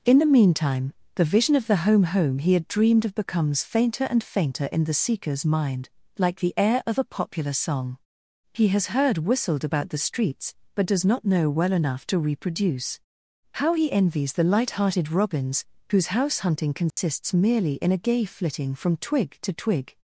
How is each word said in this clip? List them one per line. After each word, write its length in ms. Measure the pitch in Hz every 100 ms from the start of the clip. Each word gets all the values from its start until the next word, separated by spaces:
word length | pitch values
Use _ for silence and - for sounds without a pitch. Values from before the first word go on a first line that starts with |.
In 140 | - 269
the 80 |
meantime, 680 | 311 269 196 160 147 131 131 - -
the 140 | - 156
vision 280 | 202 240
of 120 | 285 226
the 180 | 185
home 200 | 180 214
home 340 | 170 190 151 135
he 160 | 165
had 120 | 180 160
dreamed 380 | 208 220 226
of 80 | 214
becomes 500 | 202 196 175 151 147
fainter 420 | - 226 240 -
and 180 | 262 240
fainter 420 | - 202 147 - 139
in 140 | 165
the 100 | 156
seeker's 500 | 151 - 226 156 143
mind 440 | 156 156 143 131 127 - - -
like 220 | 180 180
the 140 | 180 -
air 260 | 208 240 -
of 100 | 226
a 60 |
popular 500 | 262 - 170 - 143
song 440 | 139 - 139 127 127 _ _ _ _ _
he 160 | - 208
has 180 | 202 185
heard 320 | 233 285 165
whistled 440 | 160 254 - 147
about 260 | 151 151 -
the 100 | 143
streets, 560 | - - 196 - - - -
but 140 | - 185
does 180 | 190
not 180 | 185 240
know 260 | 208 185 156
well 220 | 147 185
enough 360 | 185 147 131 -
to 120 | 185
reproduce. 800 | 151 147 180 165 202 127 - - _ _ _ _ _
How 220 | - 302
he 160 | 339 311
envies 420 | 202 185 151 139
the 100 | -
light 280 | 170 208 247
hearted 400 | - 202 185 151
robins, 540 | 165 208 147 131 135 - - _
whose 160 | 196 170
house 320 | 208 285 -
hunting 340 | 185 156 151
consists 600 | 143 170 - 170 - -
merely 420 | 180 208 240 165
in 160 | 139 180
a 120 | 185
gay 220 | 240 240
flitting 480 | 202 - 170 - 135
from 240 | 135 175 165
twig 400 | - 294 165 -
to 100 | -
twig. 420 | 170 - 156 131 _ _